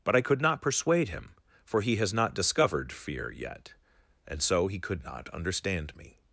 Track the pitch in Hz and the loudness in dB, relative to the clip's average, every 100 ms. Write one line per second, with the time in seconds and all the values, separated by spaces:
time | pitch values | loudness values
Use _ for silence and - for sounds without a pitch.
0 | - 127 123 135 156 151 147 - 156 170 | 4 4 4 4 4 2 0 0 4 4
1 | 127 78 - - _ _ _ 110 110 107 | 2 -4 -12 -20 _ _ _ 0 2 2
2 | 101 113 113 - 92 - 139 76 65 - | 2 2 0 0 0 4 4 2 -4 -10
3 | - 67 58 58 58 - - - _ _ | -8 -8 -8 -8 -10 -10 -16 -20 _ _
4 | _ _ - 78 - 90 95 98 - 90 | _ _ -12 -4 2 2 2 -2 -6 -6
5 | 69 64 - 80 82 - 101 90 76 - | -6 -12 -12 -6 -4 -2 -2 -4 -6 -12
6 | 80 _ _ | -20 _ _